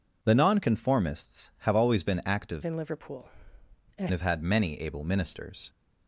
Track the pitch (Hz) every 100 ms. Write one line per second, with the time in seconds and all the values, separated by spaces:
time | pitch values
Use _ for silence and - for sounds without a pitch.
0 | _ _ - 117 170 208 135 110 - 135
1 | 82 - - - - _ - 104 120 110
2 | - 90 - 101 - 80 165 165 156 151
3 | - 135 - - - - - - _ -
4 | 190 90 92 82 85 110 90 76 78 73
5 | 80 98 87 - - - - _ _ _